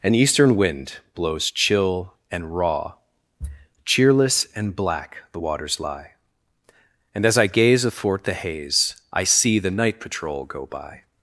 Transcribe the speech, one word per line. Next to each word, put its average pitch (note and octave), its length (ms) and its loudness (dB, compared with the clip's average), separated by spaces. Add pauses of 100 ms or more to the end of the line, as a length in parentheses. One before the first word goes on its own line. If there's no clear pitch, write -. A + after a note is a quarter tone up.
An G#2+ 120 4
eastern C3+ 400 6
wind D#2+ 420 -2 (160)
blows D#2+ 380 -4
chill F#2 600 0 (180)
and E2+ 240 -8
raw, D#2 380 -2 (920)
Cheerless C3+ 680 4
and G#2 200 -4
black E2+ 420 -4 (140)
the - 80 -10
waters D#2 440 -6
lie, D2+ 320 -10 (1000)
And G#2 120 -2
as A2 120 4
I A2 100 6
gaze A#2+ 380 4
athwart G2+ 380 -2
the F#2+ 100 -4
haze, D#2 600 -4 (180)
I F#2 120 -2
see G#2+ 340 2
the F#2 140 0
night A2 260 0
patrol C#2+ 460 -8
go C2+ 220 -12
by. D2 340 -14 (220)